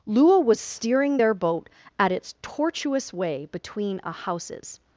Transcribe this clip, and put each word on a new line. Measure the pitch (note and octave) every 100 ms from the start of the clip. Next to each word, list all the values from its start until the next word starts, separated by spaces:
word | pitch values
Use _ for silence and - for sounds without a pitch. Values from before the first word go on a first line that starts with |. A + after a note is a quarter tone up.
Lua | - A3 D#4 F#4+
was | A#3+ G#3+
steering | - - A3+ C4 C#4+ C#4
their | A3
boat | G3+ F3 E3 - _ - -
at | F#3+
its | G#3+ - -
tortuous | - - D#4+ - D4 C4+ -
way | F3+ F3+ C#3 D3+
between | F3 - G#3+ G#3 F#3+
a | E3
houses. | D#3+ - E3+ - - - - _